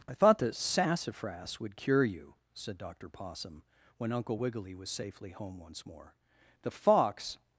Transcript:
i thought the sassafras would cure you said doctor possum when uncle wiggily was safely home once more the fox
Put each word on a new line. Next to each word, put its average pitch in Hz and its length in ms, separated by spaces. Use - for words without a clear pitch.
i - 60
thought 214 260
the 117 140
sassafras 113 1040
would 104 160
cure 135 280
you 82 300
said 98 240
doctor 90 280
possum 85 560
when 113 140
uncle 117 280
wiggily 110 360
was 95 160
safely 101 420
home 95 260
once 80 260
more 76 320
the 120 80
fox - 680